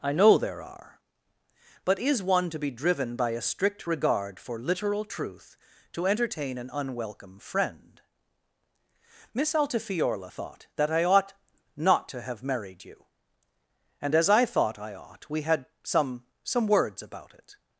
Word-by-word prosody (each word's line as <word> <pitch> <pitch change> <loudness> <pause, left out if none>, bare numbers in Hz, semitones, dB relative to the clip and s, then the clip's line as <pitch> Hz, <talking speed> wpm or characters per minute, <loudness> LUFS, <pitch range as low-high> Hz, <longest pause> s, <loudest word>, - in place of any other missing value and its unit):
"I 140 0 0
know 200 +8 +9
there - - -4
are. - - -16 0.9
But 190 0 +3
is 260 -4 +1
one 180 -1 +3
to 155 -1 -7
be 145 -1 -2
driven 135 -2 -1
by 120 -1 0
a 115 +1 -4
strict 200 +5 -1
regard 100 - 0
for 120 -2 -7
literal 205 - -1
truth - - -8 0.4
to 175 +2 -2
entertain 190 - 0
an 125 +1 -8
unwelcome 115 -8 -6
friend? 195 - -4 1.3
Miss 295 +7 +1
Altifiorla 195 - -1
thought - - -11
that 150 +1 +1
I 165 +1 +2
ought 195 +2 +5 0.4
not 180 +5 +3
to 125 -2 -8
have 125 -2 -7
married 115 -9 -5
you, - - -19 0.9
and 145 +1 -2
as 165 +3 +6
I 215 +4 +7
thought 110 - 0
I 105 0 -9
ought 95 - -17
we 155 0 -2
had 155 -3 +1 0.2
some 125 -4 0 0.2
some 240 -3 +1
words 210 -1 +2
about - - -14
it." 410 - -23
155 Hz, 155 wpm, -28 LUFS, 125-195 Hz, 1.3 s, know